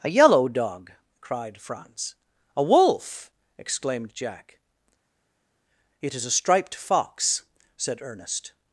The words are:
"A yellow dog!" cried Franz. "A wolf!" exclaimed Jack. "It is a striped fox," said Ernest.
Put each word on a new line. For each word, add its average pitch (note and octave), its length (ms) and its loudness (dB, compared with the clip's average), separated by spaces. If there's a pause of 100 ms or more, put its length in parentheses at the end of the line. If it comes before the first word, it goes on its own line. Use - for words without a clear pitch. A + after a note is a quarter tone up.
"A C#3+ 60 -4
yellow F3 380 6
dog!" G#2+ 440 -6 (280)
cried A2+ 420 -10
Franz. - 540 -12 (400)
"A C#3+ 80 0
wolf!" - 720 2 (240)
exclaimed A#2+ 560 -6
Jack. G2+ 480 -12 (1400)
"It C#3 100 -6
is B2 140 -8
a B2 40 -8
striped - 440 0
fox," - 720 -2 (300)
said B2 280 -8
Ernest. G#2 500 -12 (200)